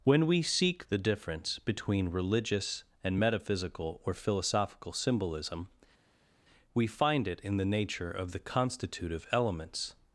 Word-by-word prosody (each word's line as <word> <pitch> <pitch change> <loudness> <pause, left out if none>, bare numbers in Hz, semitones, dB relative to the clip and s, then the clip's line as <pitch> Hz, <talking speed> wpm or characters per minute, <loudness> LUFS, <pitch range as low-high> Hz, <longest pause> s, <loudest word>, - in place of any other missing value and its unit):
When 145 +4 +7
we 170 +1 +5
seek 180 +2 +3
the 105 - +1
difference 100 -6 -1
between 100 -3 0
religious 100 +3 0 0.2
and 95 +1 +1
metaphysical 95 -7 0
or - - 0
philosophical 100 0 0
symbolism, 90 - -1 1.1
we 115 -1 +3
find 135 +1 +3
it 85 - -4
in 100 0 -1
the 95 - +1
nature 100 -4 0
of 90 0 -5
the 100 - -6
constitutive 125 -9 -2
elements. 105 -10 0
100 Hz, 130 wpm, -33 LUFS, 90-120 Hz, 1.1 s, When